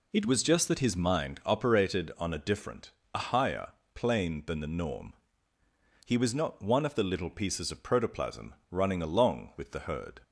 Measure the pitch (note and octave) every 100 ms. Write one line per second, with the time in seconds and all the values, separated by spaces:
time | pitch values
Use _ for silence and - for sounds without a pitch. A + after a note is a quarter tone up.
0 | _ G#3 G#2+ B2+ - E3 - F3 B2 F2+
1 | F2 F2 C#2 C#2+ - G#2+ B2 A2 F#2+ G2
2 | D#2+ - E2+ D#2 - G2+ - A1 - _
3 | _ - - A#2+ B2 A#1 G1+ _ _ -
4 | A#2+ A2+ F2 D#2 D2+ D#2+ D2+ E2 E2 G#1+
5 | G1+ - _ _ _ _ _ _ _ _
6 | - A#2+ B2 C3 D#3+ - F#2+ B2+ - -
7 | G2 F2+ E2+ - G2 - E2+ D2+ - B2
8 | A2 - B1 A1+ A1 - _ F2+ G2 F#2
9 | D#2 F2+ A#2+ B1+ G#1 - - - - C#2
10 | G1+ - _